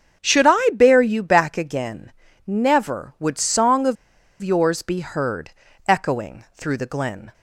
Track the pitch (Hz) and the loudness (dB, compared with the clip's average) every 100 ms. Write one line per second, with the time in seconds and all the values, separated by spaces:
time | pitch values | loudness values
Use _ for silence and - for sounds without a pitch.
0 | _ _ - 285 277 381 508 240 247 254 | _ _ 0 4 4 4 0 4 6 6
1 | 240 220 180 175 156 - 156 139 120 110 | 4 -2 2 2 2 -6 -6 -6 -8 -10
2 | - _ _ _ - 202 254 294 196 110 | -18 _ _ _ -6 -2 2 2 0 -10
3 | - _ 156 - - - 233 262 269 226 | -10 _ -6 -4 -4 0 2 2 0 -4
4 | _ _ _ _ 190 180 165 165 - 180 | _ _ _ _ -2 0 0 -2 -6 -8
5 | 151 156 135 95 76 _ _ _ - 185 | -6 -6 -4 -6 -12 _ _ _ -2 -2
6 | - 120 95 85 _ _ 156 131 123 139 | 0 -6 -8 -16 _ _ -6 -6 -6 -6
7 | 131 98 104 _ | -6 -8 -18 _